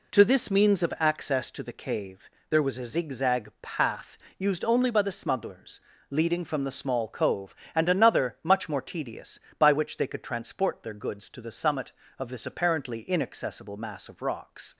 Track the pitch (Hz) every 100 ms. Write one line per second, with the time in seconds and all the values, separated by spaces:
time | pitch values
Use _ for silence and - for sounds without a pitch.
0 | _ - 196 262 - 196 208 196 175 -
1 | 156 - - 135 - - 123 - - 113
2 | 98 95 - _ _ 156 139 120 120 160
3 | 160 120 127 123 110 _ - - 131 104
4 | - - - _ 196 180 208 240 247 214
5 | 196 - 160 131 110 92 - - _ _
6 | _ 143 165 175 170 147 139 - 139 120
7 | 110 - 156 101 98 - - 160 165 185
8 | 226 170 127 - 160 190 - 143 - 175
9 | 127 - - - - _ 151 143 147 -
10 | 139 - - 120 113 - 190 - 113 107
11 | 127 101 - - 113 - 156 139 123 _
12 | - - 123 127 131 - 175 160 131 117
13 | 143 180 127 - 117 - 101 101 110 101
14 | - 98 135 92 - - -